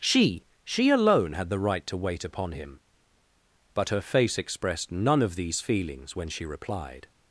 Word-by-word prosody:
She 250 -5 +5 0.2
she 245 +5 +3
alone 215 - +5
had 85 +2 -5
the 100 - -1
right 95 -6 -1
to - - -4
wait 90 -2 -4
upon 95 -3 -6
him. 70 -4 -13 0.9
But - - 0
her 100 -2 0
face 120 +2 +2
expressed - - -3
none 135 +12 +3
of 105 -8 0
these 85 -2 -2
feelings 75 - -3
when 85 -3 -6
she 80 +1 -6
replied. 65 -4 -9
95 Hz, 175 wpm, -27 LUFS, 80-115 Hz, 0.9 s, She